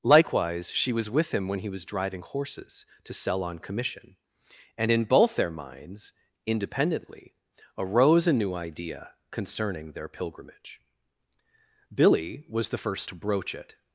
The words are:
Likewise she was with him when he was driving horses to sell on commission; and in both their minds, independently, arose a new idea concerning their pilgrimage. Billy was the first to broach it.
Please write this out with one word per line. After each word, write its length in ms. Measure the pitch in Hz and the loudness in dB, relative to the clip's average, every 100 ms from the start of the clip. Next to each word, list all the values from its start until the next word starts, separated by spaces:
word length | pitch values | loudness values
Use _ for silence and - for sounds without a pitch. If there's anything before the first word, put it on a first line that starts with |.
Likewise 680 | 117 151 165 113 85 85 87 | 10 8 8 2 0 -2 -4
she 200 | - - | -2 0
was 180 | 113 107 | 0 0
with 240 | 127 - | -2 0
him 140 | 104 95 | -2 -2
when 120 | 98 | -4
he 100 | 101 | -4
was 160 | 95 | -8
driving 360 | - 101 95 92 | -6 -4 -4 -6
horses 640 | 87 139 139 - - - - _ | -8 -8 -6 -8 -10 -14 -14 _
to 100 | - | -6
sell 300 | - - 95 | -4 -2 -2
on 160 | 87 85 | -4 -8
commission; 580 | - 104 123 - - 92 _ _ _ - - - | -8 -6 -6 -8 -18 _ _ _ _ -20 -20 -4
and 120 | 110 | 0
in 140 | 117 | 2
both 320 | 110 131 233 | 4 6 6
their 160 | - 90 | 4 -2
minds, 640 | 80 69 64 76 104 - _ _ _ - | -4 -12 -14 -14 -14 -16 _ _ _ -4
independently, 880 | 113 98 117 160 151 - - - _ _ _ - - | -2 -2 -2 0 -2 -6 -18 -20 _ _ _ -16 -6
arose 480 | 95 110 139 170 | 2 6 8 6
a 80 | 170 | 6
new 220 | 131 101 | 2 2
idea 580 | 90 85 80 85 71 - _ _ | -2 -6 -8 -8 -8 -12 _ _
concerning 640 | - 101 - 107 85 78 | -8 -6 -4 -4 -4 -8
their 160 | 76 78 | -10 -12
pilgrimage. 760 | - 87 80 71 - - - _ _ _ _ _ _ _ _ _ _ _ | -6 -8 -8 -18 -20 -20 -20 _ _ _ _ _ _ _ _ _ _ _
Billy 520 | 104 156 113 82 123 - | 4 6 6 0 -10 -6
was 200 | 113 110 | -4 -2
the 80 | |
first 360 | 120 107 95 - | -4 -4 -6 -8
to 80 | 87 | -6
broach 380 | 104 101 - | -2 -2 -2
it. 220 | 73 - - _ | -10 -14 -20 _